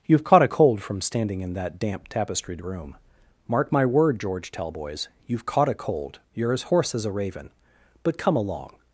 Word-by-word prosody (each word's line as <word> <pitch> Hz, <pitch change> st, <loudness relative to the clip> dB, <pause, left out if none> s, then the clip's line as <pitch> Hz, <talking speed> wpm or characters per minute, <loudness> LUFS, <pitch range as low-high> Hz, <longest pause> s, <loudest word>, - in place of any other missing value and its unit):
"You've 155 Hz, -2 st, +5 dB
caught 185 Hz, +3 st, +9 dB
a -, -, +5 dB
cold 125 Hz, -10 st, +5 dB
from 100 Hz, -2 st, -7 dB
standing 105 Hz, -3 st, -2 dB
in 90 Hz, -1 st, -6 dB
that 90 Hz, -2 st, -6 dB
damp 100 Hz, -1 st, -5 dB
tapestried 90 Hz, -1 st, -4 dB
room. 85 Hz, -6 st, -10 dB, 0.5 s
Mark -, -, 0 dB
my 135 Hz, -2 st, +4 dB
word, 145 Hz, -1 st, +4 dB
George 95 Hz, -4 st, -6 dB
Talboys, 75 Hz, -2 st, -7 dB, 0.2 s
you've 120 Hz, -1 st, -5 dB
caught 145 Hz, 0 st, +3 dB
a 130 Hz, -, +1 dB
cold; 70 Hz, -7 st, -7 dB
you're 115 Hz, +2 st, -1 dB
as 130 Hz, -, -1 dB
hoarse 175 Hz, -6 st, +2 dB
as 110 Hz, -2 st, -3 dB
a 105 Hz, -, -2 dB
raven. 100 Hz, -1 st, -6 dB, 0.5 s
But -, -, 0 dB
come -, -, +2 dB
along." 95 Hz, -6 st, -4 dB
105 Hz, 195 wpm, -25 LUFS, 90-130 Hz, 0.5 s, caught